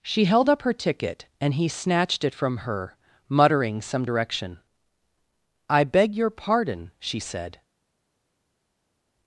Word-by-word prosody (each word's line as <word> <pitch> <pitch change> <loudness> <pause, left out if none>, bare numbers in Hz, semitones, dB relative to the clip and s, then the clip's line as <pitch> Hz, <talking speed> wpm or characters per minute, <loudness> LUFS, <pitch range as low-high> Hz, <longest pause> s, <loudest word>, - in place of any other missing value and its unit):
She 215 -2 +2
held 235 +8 +5
up 290 0 +3
her 245 -2 +1
ticket 165 -9 -4
and 145 0 0
he 165 +4 0
snatched 175 +2 0
it 140 -3 0
from 135 -4 -2
her 105 -5 -7 0.3
muttering 140 -7 +4
some 130 +4 -3
direction. 115 -7 -3 1.1
"I 145 0 +5
beg 195 +9 +3
your 225 0 0
pardon?" 205 - -2
she - - -5
said. 85 0 -9
145 Hz, 130 wpm, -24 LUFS, -, 1.1 s, held